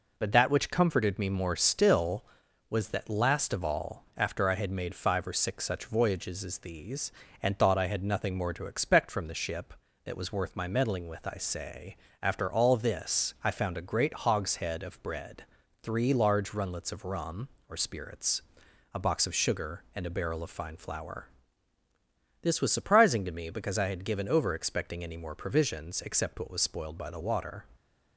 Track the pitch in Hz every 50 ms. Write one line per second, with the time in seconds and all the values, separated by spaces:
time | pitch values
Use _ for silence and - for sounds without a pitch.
0 | _ _ _ _ 110 101 104 120 123 120 143 139 - - - - 180 170 - 123
1 | 104 104 101 - 101 95 98 95 92 90 85 - - - - - 202 208 151 87
2 | 85 85 92 110 - - - _ _ _ _ _ _ _ 117 113 101 - - 101
3 | - - 107 104 117 131 143 151 - - 120 92 87 78 76 80 85 - - -
4 | _ _ _ - 110 - - - 101 95 92 92 107 92 98 95 90 87 85 -
5 | - 104 90 90 87 - 90 - - - - - - - 90 - - - 107 113
6 | 120 110 95 87 - 98 87 95 98 90 - - - 87 82 78 92 101 131 147
7 | - - - - - - - - - 101 98 - 113 98 95 95 92 90 104 95
8 | 95 101 104 95 - 101 92 92 90 87 85 - - - - - - - 185 -
9 | - - - 101 85 78 82 - - - 82 85 - _ - - _ _ _ _
10 | _ - 87 90 92 - - 98 92 - - - 90 90 98 123 135 113 98 90
11 | 85 82 82 - - 95 - - - - - 78 76 - - - 82 95 - _
12 | - - _ _ - 95 95 - 98 92 - 113 120 123 131 113 110 117 98 80
13 | - - - - - - - - - 107 - - 107 92 87 85 90 92 - 113
14 | 135 156 - - - 120 110 107 95 - - - 95 82 82 82 87 87 - -
15 | - 85 80 73 71 - - - - _ _ _ _ _ _ _ - - 110 113
16 | 120 127 139 123 110 104 104 104 104 - - 104 98 92 90 87 - - 101 92
17 | - 92 95 85 76 80 82 98 131 - - _ _ _ 82 82 - - - 78
18 | 71 - - - - - - - - - _ - - - - - _ _ - 98
19 | 95 95 82 - - 92 82 - - 127 104 87 82 76 85 - - - - 104
20 | 90 87 85 92 85 82 82 80 82 - - - 82 80 80 - - - 80 80
21 | 80 85 - - - - - - _ _ _ _ _ _ _ _ _ _ _ _
22 | _ _ _ _ _ _ _ _ - 170 160 - - 117 - - - - 196 220
23 | 233 190 123 107 95 90 82 85 85 82 - 110 - 104 95 107 98 95 98 87
24 | 95 110 107 95 98 101 139 160 127 95 80 82 - - - 90 - - 87 87
25 | 85 82 82 82 82 78 78 - - 95 104 151 147 - 87 78 78 82 - -
26 | - 110 - - 107 90 - - - - 92 90 - - - 87 78 78 80 85
27 | 82 78 82 82 85 104 117 92 - - - 107 - - - _ _ _ _ _
28 | _ _ _